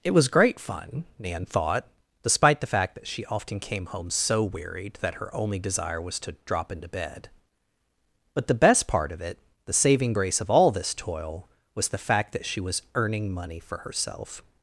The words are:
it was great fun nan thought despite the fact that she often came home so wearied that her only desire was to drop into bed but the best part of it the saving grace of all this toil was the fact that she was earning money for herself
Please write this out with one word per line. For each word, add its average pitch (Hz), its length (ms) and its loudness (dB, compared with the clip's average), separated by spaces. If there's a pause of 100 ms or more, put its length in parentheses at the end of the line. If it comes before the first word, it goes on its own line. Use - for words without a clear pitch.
it 175 80 -2
was 165 160 6
great 202 320 4
fun 95 460 -8 (140)
nan 90 260 -6
thought 85 420 0 (360)
despite 147 380 4
the - 60 -6
fact 95 280 0
that - 100 -18
she - 200 -8
often 104 340 -6
came 95 280 -6
home 90 220 -10
so 110 340 2
wearied 92 580 -8
that 85 140 -2
her - 180 -10
only 104 260 -2
desire 85 420 -4
was 90 200 -8
to - 140 -10 (100)
drop 85 260 -2
into 80 160 -10
bed - 420 -8 (1040)
but - 140 -2
the 131 80 4
best 208 320 6
part 80 240 0
of 87 100 -10
it 85 160 -10 (280)
the - 80 -6
saving 131 400 4
grace 98 300 0
of 98 100 -4
all 156 200 8
this 95 240 -4
toil 80 540 -8 (260)
was - 140 -2
the - 100 -4
fact 107 340 0
that - 140 -6
she - 140 -4
was 90 220 -4 (120)
earning 107 380 0
money 85 260 -8
for - 200 -10
herself - 640 -8 (200)